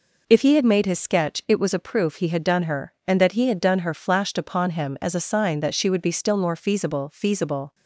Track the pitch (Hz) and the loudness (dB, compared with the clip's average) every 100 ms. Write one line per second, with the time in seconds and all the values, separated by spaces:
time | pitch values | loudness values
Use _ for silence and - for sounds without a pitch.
0 | _ _ _ 226 269 294 240 208 202 180 | _ _ _ 6 6 4 4 2 2 -2
1 | - 180 151 - - 220 196 180 - 226 | 0 0 0 -6 0 0 2 -2 -4 -2
2 | 160 - 170 170 160 180 165 143 139 _ | -2 -2 -4 -2 0 0 0 -4 -8 _
3 | - 185 185 202 254 185 185 185 170 156 | -2 2 2 2 0 0 0 0 -2 -6
4 | - 185 202 - - 180 180 165 143 139 | -2 -2 0 -6 -4 -4 -2 -2 -6 -4
5 | 185 175 - 214 202 151 151 - 196 185 | -4 -4 -2 -2 0 -2 -2 -2 -2 0
6 | 175 165 - 208 175 165 - 202 156 147 | -2 -2 -2 0 0 -2 -2 -2 -2 -4
7 | 139 - 208 202 151 139 139 _ | -6 -4 -2 -2 -2 -4 -6 _